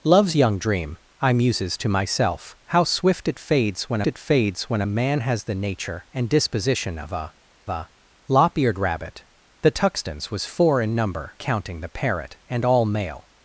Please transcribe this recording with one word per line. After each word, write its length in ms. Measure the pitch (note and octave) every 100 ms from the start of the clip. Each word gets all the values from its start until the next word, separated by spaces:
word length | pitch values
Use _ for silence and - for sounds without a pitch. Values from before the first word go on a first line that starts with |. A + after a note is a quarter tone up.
Love's 320 | D#3 F3+ G3
young 220 | D#3 A#2+ G2
dream, 400 | A2 G2 D#2 - _ _
I 100 | C3
muses 460 | B2 B2 A2+ F2+ -
to 100 | A2
myself, 680 | G2 G2 - G#2+ E2 - -
how 180 | - F3
swift 440 | E3+ - F#3 F3+ -
it 100 | -
fades 460 | - D3 A2 F#2
when 180 | - A2+ G2+
it 100 | -
fades 460 | - C#3+ G#2 F#2+
when 180 | - A2+
a 60 | G2+
man 340 | G#2 C3 D3
has 220 | A#2+ A2+
the 100 | -
nature 540 | F#2+ G2+ F#2 - E2+ -
and 160 | B2+ A#2
disposition 720 | D3 - A2+ G#2 B2 - D#2+
of 160 | D2+
a 220 | F2 D2+ _ _ _ -
a 200 | E2+ E2 _ _ _ -
lop 260 | C3 E3+ -
eared 220 | B2+ F#2
rabbit! 460 | F#2+ E2 E2 - _ _ _ _
'The 100 | D#3
Tuxtons 600 | - G3 - - D2+ -
was 140 | G2+
four 340 | - - E3+ C3+
in 120 | A2
number, 420 | A#2 G#2+ E2 C#2+ -
counting 440 | - A2 - E2+
the 80 | E2+
parrot, 480 | - C3 F2+ C2+ - _
and 160 | A#2+ B2
all 200 | B2+ A2
male. 420 | G#2 F2+ C#2 _ _